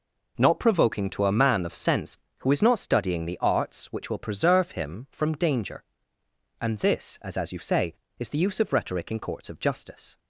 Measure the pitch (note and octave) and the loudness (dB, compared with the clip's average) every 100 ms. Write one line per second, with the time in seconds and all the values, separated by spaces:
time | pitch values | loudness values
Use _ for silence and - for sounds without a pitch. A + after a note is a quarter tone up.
0 | _ _ _ - C3+ E3+ A#3 F3 A#2+ - | _ _ _ 2 4 4 2 4 2 2
1 | G2 - G2 G#2 C3+ G#2 E2+ - - C3 | -4 0 2 4 2 2 -2 -2 0 0
2 | D#2 - _ _ - F3+ G#3+ A#3+ - A#2+ | -2 -10 _ _ 0 4 4 2 2 2
3 | F#2 E2+ E2 - A2+ F#2+ C#3+ - - A2 | 2 -2 -2 0 2 2 -2 -8 -6 -8
4 | - G#2+ - G2 E3 F#3 F3 - D2 F2+ | -4 -6 -4 0 4 4 2 -4 -6 -8
5 | C3+ - D#3 D3+ E3 C3 G2 - _ _ | -14 -4 -2 0 0 0 -2 -10 _ _
6 | _ _ _ _ _ _ A#2 G#2+ G3 - | _ _ _ _ _ _ -4 0 0 0
7 | - - G2 F#2+ E2+ F2 - E3+ F2+ - | -4 -8 -6 -4 -4 -4 -2 0 -2 -6
8 | _ _ A#2+ D3 F#3+ - G#3+ C3 - F2+ | _ _ -4 -2 0 0 0 0 0 -4
9 | - A2 - D#2 - E2 C#3 - - - | -2 -4 -4 -8 -10 -4 -2 -2 -10 -12
10 | - - | -18 -18